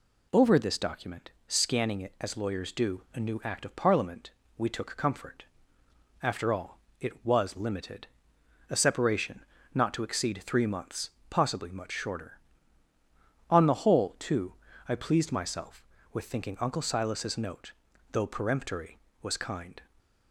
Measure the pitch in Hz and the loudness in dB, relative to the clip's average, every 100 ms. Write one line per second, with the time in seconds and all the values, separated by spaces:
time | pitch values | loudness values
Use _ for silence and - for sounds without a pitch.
0 | _ _ _ 208 247 160 104 - 87 - | _ _ _ 6 8 6 4 -2 -4 -6
1 | 95 87 - _ _ - - 120 113 98 | -12 -12 -16 _ _ 0 2 2 0 -2
2 | 92 _ 113 110 101 95 90 - 113 92 | -8 _ -8 -4 -2 -2 -4 0 0 -2
3 | - - 113 107 113 95 98 - 185 175 | -8 -6 -4 -4 -6 -8 -10 2 4 4
4 | 92 87 - _ _ - 113 - - - | 2 -8 -18 _ _ -4 -4 -4 -8 -2
5 | 147 - - - - _ _ _ _ _ | -2 -2 -12 -18 -20 _ _ _ _ _
6 | _ _ 127 - 110 101 87 - _ _ | _ _ -4 -2 0 0 -4 -18 _ _
7 | 123 - 113 120 98 92 113 95 - 98 | -10 -6 2 2 2 -4 -6 -6 -8 -16
8 | - _ _ _ _ _ _ 131 143 131 | -18 _ _ _ _ _ _ 2 2 4
9 | 120 107 - - - _ _ 135 117 - | 2 2 -4 -10 -20 _ _ 0 0 0
10 | 110 - 120 98 - 123 113 95 - - | -6 -2 -2 -4 0 2 2 -2 -8 -10
11 | - _ - - 143 101 87 92 90 - | -10 _ -2 2 2 0 -8 -10 -8 -6
12 | 110 87 - - _ _ _ _ _ _ | -6 -6 -10 -20 _ _ _ _ _ _
13 | _ _ _ _ _ 170 160 127 214 156 | _ _ _ _ _ 6 8 6 6 6
14 | 95 - - 135 92 - - - - 123 | 4 -4 -2 -2 -2 -10 -20 -18 -6 -4
15 | - 160 156 110 87 87 - - - - | 2 2 2 -2 -4 -8 -10 -18 -20 -20
16 | _ 113 - 117 101 95 123 160 - 120 | _ -8 -6 -6 -6 -4 -2 -2 -2 0
17 | 110 107 110 - 104 85 - - _ _ | 0 -2 -4 -4 -4 -6 -16 -20 _ _
18 | _ 117 104 - 107 135 - 87 80 - | _ -2 -2 -2 -2 -2 -2 -6 -8 -18
19 | _ _ 101 - - 92 87 - - _ | _ _ -8 -6 -6 -8 -8 -18 -20 _
20 | _ _ _ | _ _ _